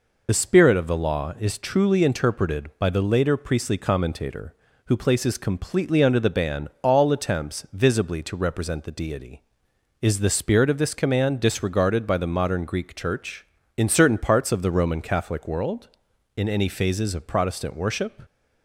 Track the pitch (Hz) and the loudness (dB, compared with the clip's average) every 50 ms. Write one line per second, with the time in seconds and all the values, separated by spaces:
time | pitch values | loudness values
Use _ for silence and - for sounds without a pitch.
0 | _ _ _ _ _ - 110 - - - - 180 175 135 104 90 82 80 85 82 | _ _ _ _ _ -2 -2 -2 0 6 8 8 10 10 6 4 2 0 -2 0
1 | 82 78 78 73 69 80 87 - 107 104 - - - - - 190 196 202 190 185 | 0 -2 -2 -2 -4 -6 -8 -4 -4 -4 -4 -6 -12 -4 0 0 2 2 2 2
2 | 170 143 123 - - 123 110 - 101 80 76 73 71 73 _ _ 98 92 90 98 | 2 2 2 2 0 0 0 0 -2 -2 -2 -6 -6 -12 _ _ -2 0 0 0
3 | 98 101 113 123 135 143 143 135 - - 131 127 - - 107 92 - - 98 92 | 0 2 2 2 2 2 0 -2 -2 -4 -2 -2 0 -2 -4 -2 0 0 0 0
4 | 90 82 80 - - 67 58 50 50 73 _ _ _ _ _ _ _ - 127 110 | 0 -2 -4 -6 -8 -8 -8 -10 -14 -14 _ _ _ _ _ _ _ -2 -2 0
5 | - 131 127 123 - 127 107 - - 110 92 87 - - - 185 180 - 160 156 | 2 0 0 2 0 -4 -4 -2 -4 -4 -4 -4 -6 -4 -4 -4 -2 0 2 4
6 | 143 131 127 120 113 107 82 98 85 76 71 71 73 76 _ _ - 127 131 139 | 4 4 4 2 0 0 0 0 -2 -2 -2 -4 -6 -10 _ _ 0 2 4 4
7 | 147 147 147 139 - - 98 80 76 76 - - - _ - 92 123 135 117 110 | 4 2 0 -2 -2 -2 -2 -2 -2 -6 -10 -12 -14 _ -4 2 2 4 4 4
8 | 98 78 87 80 78 - - 87 92 85 - - 82 87 82 78 - - 78 - | 0 -2 -4 -6 -6 -8 -6 -2 -2 -2 -2 -4 -6 -6 -6 -6 -8 -10 -8 -8
9 | 82 78 73 67 64 62 64 - _ _ _ _ _ _ _ _ _ _ _ _ | -8 -6 -8 -10 -12 -14 -18 -20 _ _ _ _ _ _ _ _ _ _ _ _
10 | - 110 101 98 104 98 - - - - 104 110 131 143 147 139 151 - - - | 0 0 2 2 0 0 0 -2 0 2 4 4 4 2 2 0 -2 -4 -2 -2
11 | - 139 131 127 135 139 139 123 113 113 - - - 98 87 98 92 95 107 117 | 0 0 2 2 2 0 0 0 0 0 0 0 -6 -2 0 2 2 2 2 0
12 | 107 104 95 87 87 85 85 90 90 90 92 90 85 78 - 92 85 - - - | 0 0 -2 0 0 -2 0 0 0 0 -2 -2 -4 -4 -4 -6 -6 -6 -12 -6
13 | - - 101 - - - - - - _ _ _ _ _ _ - 113 107 - - | -4 -4 -4 -4 -6 -14 -16 -16 -20 _ _ _ _ _ _ -2 0 2 6 6
14 | 160 143 113 101 - - 110 - - - 120 95 87 92 85 90 85 82 82 82 | 6 6 4 0 2 2 2 2 2 0 -4 -2 0 0 2 2 2 2 0 -4
15 | - - 98 87 - - 85 78 - 82 80 82 101 156 214 233 - _ _ _ | -4 -2 -4 -4 -2 -4 -10 -8 -6 -6 -4 -4 -4 -4 -6 -8 -12 _ _ _
16 | _ _ _ _ _ _ _ - 98 110 104 101 98 92 - - 98 92 92 101 | _ _ _ _ _ _ _ -4 -2 -2 0 0 0 0 0 -2 0 0 0 0
17 | 110 104 90 82 - - - 104 90 92 - - - 73 - 78 90 107 - - | -2 -4 -4 -6 -8 -4 -2 0 0 0 -4 -6 -8 -8 -6 -4 -4 -4 -2 -4
18 | 196 220 _ - - _ _ _ _ _ _ _ | -6 -8 _ -16 -20 _ _ _ _ _ _ _